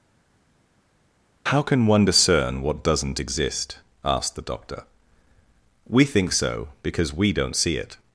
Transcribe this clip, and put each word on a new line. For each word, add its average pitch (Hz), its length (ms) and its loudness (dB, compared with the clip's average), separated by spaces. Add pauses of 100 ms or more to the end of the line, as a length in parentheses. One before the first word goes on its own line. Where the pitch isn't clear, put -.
(1500)
"How 143 120 2
can 123 240 2
one 104 200 6
discern 67 580 2
what 73 200 -4
doesn't 71 380 0
exist?" 69 600 -6 (260)
asked 67 320 -2
the - 100 -12
doctor. - 380 -12 (1040)
"We 127 160 4
think 98 280 0
so 58 360 -4 (140)
because 82 320 -4
we 95 180 2
don't 65 240 -4
see 80 220 -2
it." - 180 -12 (180)